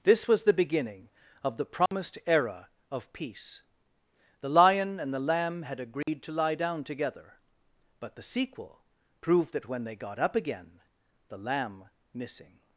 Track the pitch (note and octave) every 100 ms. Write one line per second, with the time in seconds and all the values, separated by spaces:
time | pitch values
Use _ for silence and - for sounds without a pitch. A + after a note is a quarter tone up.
0 | F#3 A3 - A3+ G#3 F3+ D#3+ D#3 A#2 G2
1 | - _ - - C#3 A#2 C#3 - F3+ F#3+
2 | F3+ - - D#3+ A#2 F2+ F#2+ _ _ C3
3 | - - C#3 G2+ - - _ _ _ _
4 | _ _ _ _ C#3 D#3+ F3+ G3 G3 G3
5 | C#3 C3+ C#3 E3 E3+ F3 C#3 C3 A#2+ C3
6 | D3+ D3 - D#3+ D#3+ D#3 E3+ E3 C#3 C#3
7 | C#3+ - D#2+ - _ _ _ _ _ _
8 | A#2 - - B3 C4 - G2 - _ _
9 | _ _ - F3+ D#3+ C#3 - B2+ A2+ G#2+
10 | G#2+ G#2 D#3 A3+ D#3+ G2+ E2+ F2 _ _
11 | _ _ _ G2 A2 C#3 A#2 G2 - _
12 | _ A#2+ A#2+ - D#2 _ _